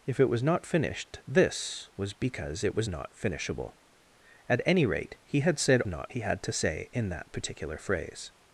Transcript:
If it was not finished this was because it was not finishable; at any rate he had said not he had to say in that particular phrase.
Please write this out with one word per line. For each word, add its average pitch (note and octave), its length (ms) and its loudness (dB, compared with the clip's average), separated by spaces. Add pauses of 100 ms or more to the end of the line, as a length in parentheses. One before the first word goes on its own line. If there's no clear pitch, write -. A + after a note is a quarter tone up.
If C3+ 140 -2
it C3 100 6
was A#2 120 2
not D#3+ 240 2
finished - 600 -2
this - 680 2
was G2 180 -4
because D#2 500 -4
it G2+ 120 2
was A2 140 0
not D#2+ 260 -8
finishable; - 640 -4 (720)
at B2 180 2
any F3 200 6
rate - 400 -2
he C#3+ 160 0
had D3+ 180 2
said C3 280 6
not D2+ 260 -6
he A#2+ 140 -6
had F#2+ 220 -2
to - 100 -4
say F2 380 -2
in A2 200 -2
that - 200 -8
particular D#2 480 -8
phrase. - 540 -6 (200)